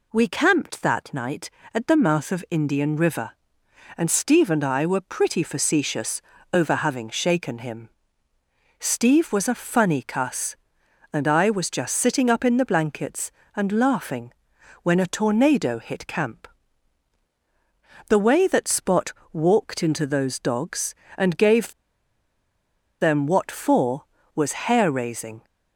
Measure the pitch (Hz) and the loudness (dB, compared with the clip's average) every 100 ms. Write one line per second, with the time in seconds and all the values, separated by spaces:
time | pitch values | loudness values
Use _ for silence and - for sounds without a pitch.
0 | _ 220 233 - 330 359 - - 147 127 | _ 0 0 2 2 2 0 -4 -2 -2
1 | - 143 120 - - _ - 226 240 320 | -4 -8 -6 -8 -12 _ -8 -6 2 4
2 | 185 151 - 175 - 160 147 143 147 151 | 4 2 0 -6 -2 -2 0 0 0 2
3 | 165 - 110 _ _ _ _ _ - - | 0 0 -10 _ _ _ _ _ -20 -4
4 | 165 - - 320 247 156 143 131 160 190 | -2 -2 4 4 4 2 0 0 0 -2
5 | _ - 202 190 156 - - 156 135 123 | _ -2 0 0 -4 -4 0 0 0 -6
6 | 110 - _ _ _ 180 160 131 151 127 | -6 -8 _ _ _ 0 0 0 -2 -4
7 | 110 - 180 175 - 117 123 113 113 _ | -8 -4 -2 -2 -4 -10 -10 -12 -14 _
8 | _ _ _ _ _ _ _ _ - - | _ _ _ _ _ _ _ _ -6 0
9 | 233 294 330 202 196 233 - 247 202 143 | 4 4 2 -2 -2 -4 -2 2 2 0
10 | - 139 127 - - - _ _ _ _ | -4 -6 -4 -4 -8 -10 _ _ _ _
11 | _ 151 143 151 202 202 165 - 127 - | _ -2 2 2 2 0 -4 -6 -6 -2
12 | 247 - 247 233 254 240 254 175 156 - | 0 2 2 2 2 0 2 0 0 -4
13 | 139 - - _ _ - 202 208 262 254 | -10 -8 -12 _ _ -4 -2 2 2 0
14 | - 127 120 _ _ _ - - 175 175 | -4 -10 -10 _ _ _ -20 -6 0 2
15 | 180 - 214 214 277 254 135 117 - 131 | 0 0 0 4 4 4 0 -4 -8 -12
16 | - - 131 - - _ _ _ _ _ | -8 -6 -6 -8 -20 _ _ _ _ _
17 | _ _ _ _ _ _ _ _ _ - | _ _ _ _ _ _ _ _ _ -20
18 | - 214 214 302 370 220 - - - 180 | 2 2 4 4 4 2 0 -4 2 0
19 | - - _ 165 165 214 - - 165 147 | 0 -16 _ 0 2 2 0 -4 -2 -2
20 | 143 143 135 - 147 120 170 - - - | -2 -2 -2 -4 -4 -2 -4 -8 -8 -10
21 | _ - 190 156 208 226 - _ _ _ | _ -2 -2 2 4 4 0 _ _ _
22 | _ _ _ _ _ _ _ _ _ _ | _ _ _ _ _ _ _ _ _ _
23 | 170 147 143 185 - - - 269 123 131 | 2 2 2 0 -2 -6 2 2 2 -4
24 | _ _ _ - 143 - - 240 190 131 | _ _ _ -4 -4 -4 0 2 2 0
25 | 120 113 113 110 _ _ _ | -6 -8 -12 -16 _ _ _